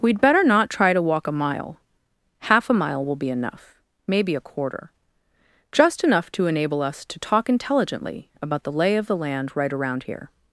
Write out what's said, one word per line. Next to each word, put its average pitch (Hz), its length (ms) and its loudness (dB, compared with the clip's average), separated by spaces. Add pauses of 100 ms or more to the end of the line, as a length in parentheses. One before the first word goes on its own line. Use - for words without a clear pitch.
We'd 233 180 2
better 311 240 6
not 226 260 4
try 185 240 4
to 180 80 2
walk 160 260 0
a 147 40 -4
mile 147 460 -4 (680)
half 220 260 2
a - 20 4
mile 147 320 0
will 143 100 -2
be 139 140 -4
enough, - 500 -8 (280)
maybe 190 260 0
a 135 80 -4
quarter - 500 -8 (800)
just 330 320 4
enough 202 300 2
to 185 140 0
enable 151 340 0
us 139 240 -6
to - 140 -14
talk - 280 0
intelligently - 800 -2 (120)
about 147 220 -4
the 143 80 -6
lay 175 260 0
of 214 100 -4
the 208 80 0
land 139 400 -4
right 143 160 -2
around 131 320 -4
here." - 300 -12 (220)